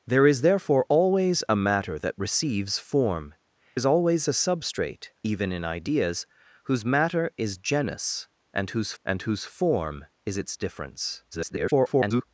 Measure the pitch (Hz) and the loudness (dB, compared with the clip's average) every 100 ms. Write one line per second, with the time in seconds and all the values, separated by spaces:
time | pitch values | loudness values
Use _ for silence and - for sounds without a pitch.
0 | - 131 143 135 156 196 - 135 - 151 | 2 6 6 6 4 4 2 2 4 4
1 | 185 190 185 175 - 104 98 101 95 80 | 4 2 2 0 2 2 4 2 0 -4
2 | - - 95 - 147 101 98 - - 143 | -4 -4 -4 -2 -2 -2 -4 -6 -2 0
3 | 117 85 73 _ _ _ _ - 131 165 | 2 0 -6 _ _ _ _ -2 2 2
4 | 170 170 151 131 - 175 - - 78 - | 4 2 0 -2 -2 -2 -4 -4 -6 -6
5 | - _ 110 101 95 90 85 85 85 147 | -18 _ -4 -2 -2 -2 -4 -6 -2 0
6 | 90 87 - _ _ _ - 127 107 139 | 0 -2 -10 _ _ _ -4 -2 0 2
7 | 165 170 165 - 110 95 - 143 113 - | 2 0 -4 -4 -6 -4 -2 -2 -2 -4
8 | - - - _ _ - 95 113 104 - | -8 -8 -12 _ _ -6 -2 -2 -4 -6
9 | - 95 113 104 - - 180 117 78 73 | -4 -4 -2 -4 -6 -2 0 2 -2 -6
10 | - _ - 98 - - 95 - 71 - | -14 _ -6 -6 -8 -6 -6 -6 -12 -8
11 | - - _ - - - - 143 127 139 | -10 -10 _ -10 -8 -4 0 2 2 2
12 | 104 120 - | 2 0 -2